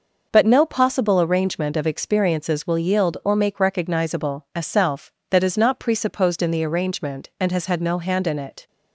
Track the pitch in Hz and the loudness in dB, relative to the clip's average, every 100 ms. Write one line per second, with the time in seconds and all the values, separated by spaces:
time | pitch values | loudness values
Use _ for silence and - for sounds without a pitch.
0 | _ _ _ 220 202 254 320 - 254 - | _ _ _ 4 6 4 4 2 0 2
1 | 214 190 165 180 185 - 151 156 156 147 | 2 2 2 2 0 -2 -2 0 -2 -4
2 | - 208 190 160 156 147 - 165 170 208 | -2 2 2 0 -2 -4 -2 -2 0 2
3 | 180 160 - 208 208 - 190 190 165 165 | 0 -2 -2 0 0 0 0 0 -2 -2
4 | 165 160 147 143 _ 170 160 214 175 139 | -2 -2 -4 -6 _ -10 -2 0 0 -2
5 | - _ _ 185 185 208 233 262 - 226 | -10 _ _ 0 2 2 0 0 -2 -2
6 | 208 - 185 170 170 165 156 170 185 - | -4 0 -2 0 -2 0 -2 -2 -2 -4
7 | 147 135 - _ 185 180 180 170 170 175 | -8 -8 -14 _ -2 -2 -2 -2 -2 -2
8 | 175 185 170 151 139 - - _ _ | -2 -2 -2 -4 -8 -14 -20 _ _